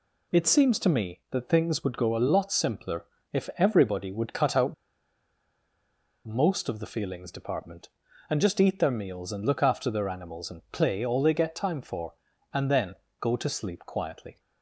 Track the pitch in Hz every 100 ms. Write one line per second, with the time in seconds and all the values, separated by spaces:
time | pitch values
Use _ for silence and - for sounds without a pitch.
0 | _ _ _ 175 - - 269 220 196 139
1 | 90 - _ 127 - 165 165 156 147 -
2 | 113 113 123 185 185 - 139 104 - 85
3 | - _ _ 139 - - 196 196 117 98
4 | 95 101 113 - 147 135 131 160 _ _
5 | _ _ _ _ _ _ _ _ _ _
6 | _ _ 113 113 160 185 - 110 101 117
7 | 98 90 92 95 - 90 - 85 - _
8 | _ - _ 151 175 - 196 - 147 120
9 | 95 90 92 101 110 139 139 117 127 107
10 | 98 92 87 85 85 87 _ - 143 98
11 | 120 127 151 160 160 - 190 156 - 90
12 | 82 _ _ _ _ 139 139 139 95 98
13 | _ _ 117 120 147 - 98 87 - -
14 | 80 - - - _ _